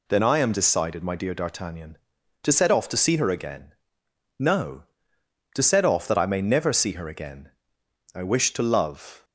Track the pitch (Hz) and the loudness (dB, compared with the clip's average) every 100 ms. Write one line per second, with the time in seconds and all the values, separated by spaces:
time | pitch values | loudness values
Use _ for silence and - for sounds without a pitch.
0 | _ 101 113 156 127 101 92 92 82 82 | _ 2 4 4 2 2 2 0 -2 -4
1 | 90 87 95 90 85 - 90 82 80 78 | -6 -4 -4 -4 -6 -6 -10 -10 -14 -18
2 | _ _ _ _ - - 175 185 - - | _ _ _ _ 0 2 4 2 0 -2
3 | - 165 110 90 73 67 67 _ _ _ | 0 2 0 -2 -6 -12 -16 _ _ _
4 | _ _ _ _ 139 190 80 67 - _ | _ _ _ _ 0 0 -4 -10 -20 _
5 | _ _ _ _ _ - 135 196 185 87 | _ _ _ _ _ 0 2 4 4 0
6 | - 101 92 98 98 135 151 120 107 82 | 2 0 2 0 2 2 2 0 -2 -4
7 | 80 78 76 69 73 _ _ _ _ _ | -10 -10 -12 -14 -20 _ _ _ _ _
8 | _ 92 92 123 - - 117 113 78 71 | _ -8 -2 0 0 -2 2 2 2 -6
9 | - - _ | -18 -20 _